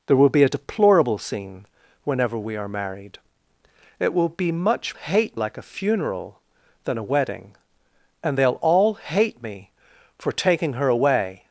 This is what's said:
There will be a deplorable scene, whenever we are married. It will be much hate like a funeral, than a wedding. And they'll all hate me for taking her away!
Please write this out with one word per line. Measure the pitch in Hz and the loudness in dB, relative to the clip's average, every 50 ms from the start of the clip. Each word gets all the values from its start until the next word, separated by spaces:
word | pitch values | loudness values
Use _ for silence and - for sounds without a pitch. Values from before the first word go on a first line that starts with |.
| _ | _
There | - 143 | 4 6
will | 131 139 139 | 6 6 6
be | 131 147 139 | 6 4 4
a | 131 | 4
deplorable | - - _ - - - 208 202 202 175 135 120 110 | 2 -4 _ -10 0 4 6 6 6 6 4 2 -2
scene, | 101 - - 127 107 98 95 95 92 98 _ _ _ _ _ _ _ _ | -4 -6 -8 -8 -8 -8 -10 -14 -18 -20 _ _ _ _ _ _ _ _
whenever | 147 135 127 127 113 117 | -4 0 0 0 0 -2
we | 113 104 113 110 | -4 -6 -6 -6
are | 107 101 | -6 -8
married. | 101 101 101 101 95 95 101 98 101 - - _ _ _ _ _ _ _ _ _ _ _ _ _ _ _ _ | -6 -6 -6 -6 -8 -8 -12 -14 -18 -20 -20 _ _ _ _ _ _ _ _ _ _ _ _ _ _ _ _
It | 180 180 175 | -2 0 2
will | 175 170 165 | 0 0 0
be | 165 - 180 170 | -2 -4 -4 -2
much | 165 165 180 202 233 - - - - | -2 0 0 0 0 -2 -4 -12 -12
hate | - - 143 175 208 233 - _ | -12 -8 0 0 0 0 0 _
like | 113 110 110 - 110 | -6 -6 -6 -6 -12
a | |
funeral, | 104 - - - 185 196 226 208 156 113 95 90 90 92 98 _ _ _ _ _ _ _ _ _ _ | -16 -14 -12 -6 -2 -2 -2 0 -2 -4 -4 -6 -8 -12 -16 _ _ _ _ _ _ _ _ _ _
than | 143 123 113 | -4 -4 -4
a | |
wedding. | 107 104 139 143 135 - 98 98 101 104 - _ _ _ _ _ _ _ _ _ _ _ _ _ | -4 -2 0 0 0 -2 -6 -10 -12 -20 -20 _ _ _ _ _ _ _ _ _ _ _ _ _
And | - 156 139 | -6 -4 0
they'll | 131 135 127 127 - | 2 2 2 2 0
all | - 160 170 185 202 220 208 | 0 2 2 4 2 2 0
hate | - - - 156 190 226 208 - - | -4 -10 -4 0 0 0 0 -2 -10
me | 120 110 101 95 92 _ _ _ _ _ _ _ _ _ _ | -12 -10 -10 -12 -16 _ _ _ _ _ _ _ _ _ _
for | - - - | -6 -6 -6
taking | 120 - - 190 175 156 175 151 123 | -4 0 0 0 0 2 0 -4 -2
her | 123 143 | 0 0
away! | 135 120 120 131 143 135 117 98 92 95 92 _ _ | 2 2 2 2 2 2 2 0 -4 -8 -16 _ _